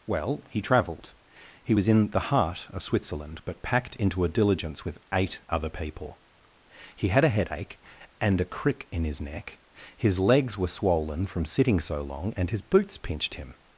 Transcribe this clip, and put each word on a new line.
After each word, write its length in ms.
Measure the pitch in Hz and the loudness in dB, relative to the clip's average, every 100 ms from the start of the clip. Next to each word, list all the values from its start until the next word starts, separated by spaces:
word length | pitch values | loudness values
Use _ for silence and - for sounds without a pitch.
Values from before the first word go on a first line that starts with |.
| - | -2
Well, 360 | 87 87 143 - | -2 -2 -4 -4
he 120 | 110 | -6
travelled. 540 | 98 127 90 78 - - _ - - - | 4 4 4 -8 -12 -20 _ -20 -20 -14
He 120 | - | 2
was 160 | 107 98 | 4 6
in 220 | 110 104 | 6 4
the 200 | 95 - | 0 2
heart 380 | 139 82 85 - | 2 2 -4 -10
of 120 | 92 | -10
Switzerland, 600 | - - - 78 76 80 | -2 -2 -2 -6 -8 -10
but 180 | - - | -10 -10
packed 320 | - 123 - | -2 -2 -2
into 300 | - 101 90 | -2 0 2
a 40 | 85 | 0
diligence 560 | 117 101 95 80 73 | 2 2 2 -2 -6
with 140 | - - _ | -8 -10 _
eight 280 | 95 95 - - | -2 -2 -6 -4
other 200 | 85 78 | -4 -4
people. 500 | - 80 - 73 - _ _ _ _ _ - - | -6 -8 -8 -12 -14 _ _ _ _ _ -20 -20
He 140 | - 98 | -4 2
had 160 | 110 | 4
a 40 | 147 | 4
headache 520 | 107 87 76 - - - - - _ | 2 -2 -4 -10 -14 -20 -20 -20 _
and 180 | 107 92 | 2 2
a 60 | |
crick 420 | 90 - 143 131 - | 0 0 -2 -2 -6
in 140 | 87 | -2
his 160 | 78 73 | -2 -4
neck, 380 | 71 80 - - _ - - | -8 -10 -12 -20 _ -20 -20
his 240 | - 110 92 | -2 0 2
legs 380 | 95 135 131 101 | 4 4 2 -2
were 100 | 90 | -4
swollen 580 | - 98 85 78 76 | 0 2 2 0 -4
from 200 | 98 90 | -2 -2
sitting 340 | 80 - 127 92 | 0 2 4 2
so 220 | - 76 | 0 -4
long, 320 | 69 69 92 - | -4 -6 -6 -2
and 140 | 87 | -2
his 120 | 107 | -4
boots 360 | - 190 196 - | 2 2 2 -8
pinched 360 | - 76 - | -6 -6 -6
him. 200 | - 65 - _ | -8 -14 -18 _